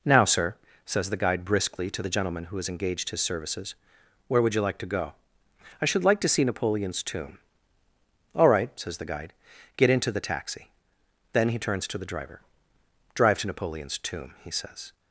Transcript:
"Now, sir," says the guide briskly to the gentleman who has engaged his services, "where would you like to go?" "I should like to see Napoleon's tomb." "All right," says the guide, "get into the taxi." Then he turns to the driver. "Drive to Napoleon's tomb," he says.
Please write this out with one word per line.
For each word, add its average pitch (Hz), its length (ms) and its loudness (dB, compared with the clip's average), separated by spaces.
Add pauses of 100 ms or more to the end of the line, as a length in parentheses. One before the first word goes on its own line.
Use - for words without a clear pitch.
"Now, 135 200 8
sir," 92 320 0 (260)
says 98 280 -2
the 101 100 -4
guide 90 240 0
briskly 95 460 0
to - 100 -6
the 95 100 -4
gentleman 87 360 -2
who 95 100 -10
has 92 140 -6
engaged 90 400 -4
his 87 100 -6
services, 90 540 -6 (540)
"where 123 120 4
would 117 140 2
you 107 80 2
like 98 160 -2
to 107 80 -8
go?" 90 280 -4 (680)
"I 156 40 0
should 185 200 0
like 208 160 4
to 180 60 0
see - 140 2
Napoleon's 107 600 0
tomb." 82 360 -8 (960)
"All 160 140 6
right," 113 320 4
says 85 160 -8
the 85 100 -10
guide, 78 280 -8 (420)
"get 127 160 4
into 123 220 2
the 98 80 -2
taxi." - 500 -8 (600)
Then 113 160 4
he 117 100 -2
turns 98 300 -2
to 98 100 -8
the 92 80 -8
driver. 76 360 -10 (720)
"Drive 107 260 6
to - 100 -4
Napoleon's 80 500 -6
tomb," - 380 -10 (100)
he 85 60 -12
says. - 420 -10 (180)